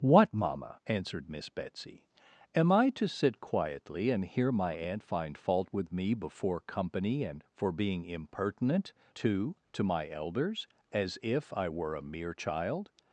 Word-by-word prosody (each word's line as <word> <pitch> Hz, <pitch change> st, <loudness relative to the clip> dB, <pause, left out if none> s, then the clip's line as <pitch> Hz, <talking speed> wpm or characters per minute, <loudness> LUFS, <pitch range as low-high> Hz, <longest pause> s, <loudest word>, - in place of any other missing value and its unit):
"What, 175 Hz, +11 st, +10 dB
mamma!" 70 Hz, -11 st, -2 dB
answered -, -, -2 dB
Miss 75 Hz, -1 st, -8 dB
Betsy, -, -, -10 dB, 0.5 s
"am 165 Hz, +2 st, +7 dB
I 230 Hz, +7 st, +9 dB
to 230 Hz, -4 st, 0 dB
sit 140 Hz, -, +2 dB
quietly 70 Hz, -, -1 dB
and 95 Hz, -, +2 dB
hear 125 Hz, +9 st, +2 dB
my 90 Hz, -8 st, +2 dB
aunt 90 Hz, +6 st, -4 dB
find 80 Hz, -5 st, -3 dB
fault 95 Hz, -1 st, +1 dB
with 100 Hz, -4 st, -3 dB
me 95 Hz, +6 st, +1 dB
before 90 Hz, -9 st, -3 dB
company 100 Hz, +8 st, -1 dB
and 75 Hz, -, -7 dB
for 100 Hz, -2 st, 0 dB
being 90 Hz, 0 st, -1 dB
impertinent, 100 Hz, -, -1 dB, 0.2 s
too, 110 Hz, -, 0 dB, 0.2 s
to 110 Hz, -, 0 dB
my 85 Hz, -6 st, +1 dB
elders 130 Hz, -, -2 dB, 0.3 s
as 100 Hz, -4 st, 0 dB
if 130 Hz, +6 st, -1 dB
I 95 Hz, -3 st, 0 dB
were 80 Hz, -1 st, -3 dB
a -, -, -5 dB
mere 80 Hz, +4 st, -7 dB
child?" 85 Hz, -, -3 dB
95 Hz, 160 wpm, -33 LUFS, 85-130 Hz, 0.5 s, What